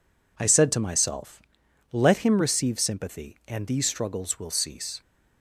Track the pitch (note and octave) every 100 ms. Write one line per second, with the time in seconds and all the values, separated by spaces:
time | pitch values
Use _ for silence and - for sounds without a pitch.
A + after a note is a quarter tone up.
0 | _ _ _ _ A2+ - D3+ B2 G#2 E2
1 | - C#2+ - - _ _ _ _ _ A#2+
2 | C3 F#3+ A3+ G#3 D#3 - C3 A2 - G#2
3 | F#2+ - D2 _ - A2+ G2+ C3 - -
4 | G#2+ G2 F#2 - F2 - D#2 C2+ - -
5 | _ _ _ _